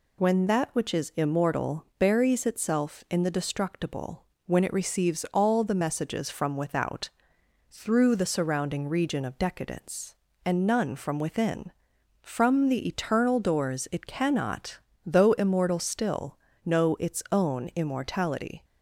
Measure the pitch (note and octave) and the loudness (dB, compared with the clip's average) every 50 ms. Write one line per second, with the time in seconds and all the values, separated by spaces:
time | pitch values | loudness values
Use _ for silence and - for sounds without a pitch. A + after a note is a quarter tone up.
0 | _ _ _ - F#3 F#3 F#3 F#3 F#3 F#3+ G#3+ B3 C#4+ - _ B3 A3+ - - E3 | _ _ _ 0 2 2 4 2 2 2 2 2 0 0 _ -2 -2 0 -2 -2
1 | D3 - _ - D#3 D3 D#3 E3+ E3+ E3+ D3+ C3+ B2+ B2+ D3 D#3+ - _ _ _ | -2 -2 _ -2 0 2 2 2 2 2 2 0 -2 -4 -4 -6 -10 _ _ _
2 | F#3 G3 G#3+ A#3 B3+ B3+ B3+ A#3+ - A#3 A3+ - - - D#3 D3+ D3 D3+ - - | 2 4 4 4 4 2 2 0 0 -4 -4 -2 -4 -2 -2 -2 -2 -4 -8 -18
3 | - _ - F3 F3 F3+ F3 F#3 - - - - G3 F3+ - _ - - - - | -8 _ 0 0 0 2 0 -2 -4 -4 -4 -4 -4 -4 -4 _ -10 -8 -8 -8
4 | D2 - - - _ _ _ _ _ - F3 F3+ F#3+ - - G3 F#3 - - G3 | -8 -8 -10 -12 _ _ _ _ _ 2 2 2 4 2 0 -2 -2 -2 -2 0
5 | F3+ F3 D#3+ - - - - G3+ G3+ G#3+ A3 A3+ A3+ G3+ G#3 F#3 E3+ D#3+ D#3+ - | 0 0 0 -2 -10 -2 0 2 2 4 4 2 2 0 0 0 0 -2 -2 -4
6 | D3+ - - - C#3 - - - D3+ C#3+ C#3+ C#3 D3 D3+ - C#3 - - - - | -6 -4 -4 -6 -6 -6 -4 -4 -4 -2 -2 -4 -6 -4 -2 -4 -4 -4 -6 -8
7 | - - _ _ _ _ _ _ _ _ _ _ _ _ - - - G#3 A3+ A#3+ | -10 -12 _ _ _ _ _ _ _ _ _ _ _ _ -20 -10 -2 2 4 6
8 | B3+ B3 A#3+ F#3 F3+ - - - E3+ D#3 D3+ D3 C#3+ C#3+ D3 C#3+ C#3+ C#3+ D#3+ F3 | 6 6 4 2 0 0 0 -2 0 0 0 0 0 -2 -2 -4 -4 -2 0 0
9 | E3+ D#3 - C#3+ C3+ B2+ C3+ _ F#3 F3+ - - C3 - - - _ - - - | 0 0 -2 -4 -4 -4 -2 _ -2 -2 -2 -6 -10 -8 -8 -12 _ -14 -12 -12
10 | - - _ _ _ _ _ _ _ F3 F3+ F3+ F#3 G3+ A#3 B3 G3 C3 B2+ C3+ | -12 -14 _ _ _ _ _ _ _ 0 0 2 2 2 2 2 0 -2 -6 -6
11 | - - C#3+ D3 D3+ D#3+ - - A3+ G3+ - - - F3+ _ _ _ _ _ _ | -6 -6 -4 -2 -4 -4 -2 -2 -2 -2 -2 -6 -10 -16 _ _ _ _ _ _
12 | _ _ _ _ _ - - - A#3 B3 C4 C#4 C#4 C4 C4 G#3+ - F3 - - | _ _ _ _ _ -12 0 2 2 4 4 4 4 2 2 0 0 -4 -6 -6
13 | - - A3 A3+ A#3+ B3 B3 B3 G3 F#3 D#3+ D3+ C#3 C3 C3 C3 - - - F3 | -2 0 2 2 4 4 2 2 2 2 2 2 0 -2 -4 -6 -6 -6 -6 -8
14 | - - - - C4 C#4+ D4 G#3+ C3 G#2+ - - - - - - _ _ _ _ | -8 -10 -4 -2 0 2 2 2 0 -2 -4 -6 -8 -14 -16 -16 _ _ _ _
15 | _ F3 D3+ F3 G3 A3 - - G3+ G3 F#3 F#3 F3+ F3+ F3 E3+ - - - - | _ 2 4 6 6 6 4 4 2 2 2 2 2 0 0 -2 -4 -6 -6 -4
16 | A3 G3+ - - - C3+ - _ _ _ _ _ _ F3 E3 E3 E3 D#3+ D#3+ - | -4 -2 -2 -4 -6 -10 -14 _ _ _ _ _ _ 0 2 4 4 4 2 0
17 | - E3 - - - - F#3+ G3+ F#3 D3+ C3 B2 B2 C3+ _ E3+ D#3+ D3+ C3+ C3 | -2 -4 -4 -6 -4 0 0 2 2 2 0 -4 -6 -6 _ -4 -2 -2 -4 -6
18 | C3+ - - G3 F3+ E3 C3+ - - - - - _ _ _ _ | -6 -6 -4 -2 -2 -2 -2 -4 -6 -10 -12 -14 _ _ _ _